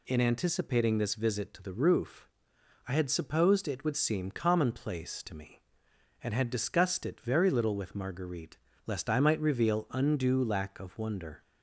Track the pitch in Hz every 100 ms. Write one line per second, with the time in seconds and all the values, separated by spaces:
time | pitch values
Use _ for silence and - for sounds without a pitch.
0 | - 127 120 120 175 - - 120 113 110
1 | 104 - 113 104 95 - 98 95 156 151
2 | 80 - - _ _ _ _ _ - 139
3 | 139 - 139 156 175 202 - 127 151 147
4 | - 101 92 - 170 180 135 - - 87
5 | 80 - - 80 76 - _ _ _ _
6 | _ _ 120 110 123 117 - 165 180 -
7 | 104 - 117 143 190 131 110 101 98 101
8 | 95 90 92 87 80 - _ _ - 98
9 | - 113 151 156 151 123 110 107 - 127
10 | 139 147 131 131 120 98 95 - 95 -
11 | 110 101 82 71 _ _